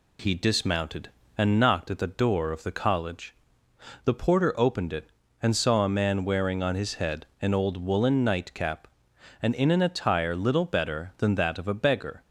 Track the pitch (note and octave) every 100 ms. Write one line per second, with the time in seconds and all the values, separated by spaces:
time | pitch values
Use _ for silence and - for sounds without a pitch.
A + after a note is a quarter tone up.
0 | _ - G#2 F2+ A2+ G#2+ G2 E2 D#2+ E2
1 | - _ _ - G#2 G#2 B2 F2+ - F#2+
2 | F2+ - B2 F#2 D#2+ D#2+ F#2 - A2 F2+
3 | E2 E2+ - _ _ _ _ _ - -
4 | - B2 - F3+ E3+ - B2+ G#2+ F2 D#2
5 | - _ _ _ A2+ A2 B2+ A2+ G2 G2+
6 | G2+ G2 F#2 F#2+ F#2+ F#2 F#2 F#2 G2+ -
7 | E2 D#2 - _ G2 G2 G2 F2+ F2+ G2
8 | B2+ C3+ A#2+ F#2 - - E2 D#2 - _
9 | _ _ - - A2+ A#2+ C#3 F3+ F3+ F3+
10 | A#2+ F2 E2+ F2 G#2+ D3 F3 F2+ D#2+ D#2
11 | F2+ - G#2+ G2 E2+ D#2+ F#2 G#2 C#3+ A#2
12 | D2+ - _